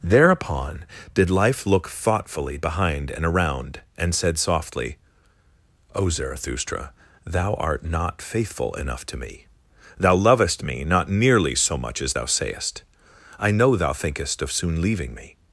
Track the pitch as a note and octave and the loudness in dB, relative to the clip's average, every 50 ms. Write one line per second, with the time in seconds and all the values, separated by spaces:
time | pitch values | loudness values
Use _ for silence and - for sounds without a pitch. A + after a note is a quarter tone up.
0 | - E2+ G2+ C3 D#3 F3+ F#3 - - - - C2+ C2 C2 - - - - - - | 4 6 6 8 8 8 6 4 0 -4 -4 -4 -4 -6 -8 -12 -16 -16 -18 -20
1 | - - - - F#2 F2 F#2 F#2+ G2+ A#2 C3 - - G2 G2 F#2 - - - - | -20 -4 2 2 2 4 4 4 4 2 2 0 2 2 2 2 2 -4 -12 -2
2 | - A2+ A2 G#2 - - - D#2+ C#2+ C2+ C#2+ D2 - D#2 D2+ F#2 G2 E2+ D2 C#2+ | 0 0 0 0 -2 -6 -8 -6 -6 -6 -6 -4 -4 -4 -2 0 0 0 0 -2
3 | C#2+ - - - E2 E2 E2 F#2 F2 D2+ C2+ C2 B1 C2 - - - _ _ - | -6 -6 -6 -2 -2 0 2 2 2 2 -2 -4 -6 -10 -14 -16 -20 _ _ -4
4 | E2+ F2 E2+ - - F2 E2 D#2+ - - E2+ D#2 C#2+ - - B1+ B1 - - _ | -2 0 0 0 0 0 0 0 0 0 0 0 -2 -4 -8 -6 -6 -6 -10 _
5 | _ _ _ _ _ _ _ _ _ _ _ _ _ _ _ _ _ _ - G#2 | _ _ _ _ _ _ _ _ _ _ _ _ _ _ _ _ _ _ -4 -2
6 | G2 F2+ D#2 - C2+ C2 C2 - - C2+ B1 B1 - - - - - - - _ | 0 0 0 -2 -6 -6 -8 -8 -8 -6 -6 -6 -6 -8 -8 -10 -10 -12 -18 _
7 | _ _ _ _ _ - D#2+ F2+ F2+ G2+ - - - D#2+ D2+ - - D#2+ D#2+ D#2+ | _ _ _ _ _ -4 -4 -2 -2 -2 -2 -2 -2 -2 -2 -4 -4 -4 -4 -2
8 | F2 - - - - - - A2+ A2+ G2 - - B1 G1+ G1+ - C#2 C2 A#1 - | -2 -4 -6 -10 -12 -6 -4 -4 -4 -4 -4 -6 -4 -4 -4 -6 -6 -6 -6 -8
9 | - - - B1 A#1+ G#1 - - _ _ _ _ _ _ _ _ - - - - | -10 -12 -12 -12 -12 -12 -14 -18 _ _ _ _ _ _ _ _ -20 -20 -4 2
10 | F#2+ F#2 F2+ F#2 G2 A2+ C3 A#2 G#2 E2+ - - - D2 B1 B1 C#2+ D#2+ F2+ F2+ | 4 4 4 6 8 6 6 6 6 0 0 -4 -6 -6 -6 -6 0 2 2 2
11 | E2 - G2 G#2 A#2 C3 B2 A2 E2 C2+ B1 - - - E2+ C2 B1 A#1 A#1 - | 2 2 0 2 4 4 4 4 4 2 0 0 0 0 0 -2 -4 -6 -6 -4
12 | C#2 C2 - - A#1+ C2+ - - - G1+ - - - - - - - _ _ _ | -4 -4 -4 -4 -2 -2 -2 -2 -2 -4 -6 -6 -8 -8 -8 -10 -20 _ _ _
13 | _ _ - - - - - - G#2 G#2 G#2 G#2 A#2+ C3+ B2+ F2+ F2+ C#2 C2+ - | _ _ -20 -20 -20 -20 -10 -2 2 2 4 6 6 6 6 4 2 0 0 -2
14 | - D#2+ C#2+ - D2 - - - D2+ C#2 - - - E2+ D#2+ E2 E2+ G#2 A2+ F#2 | -4 -4 -4 -4 -6 -6 -4 -4 -4 -4 -4 -2 -2 0 0 0 0 0 0 -2
15 | D2 B1 A#1+ - - - _ _ _ _ | -4 -8 -10 -14 -16 -20 _ _ _ _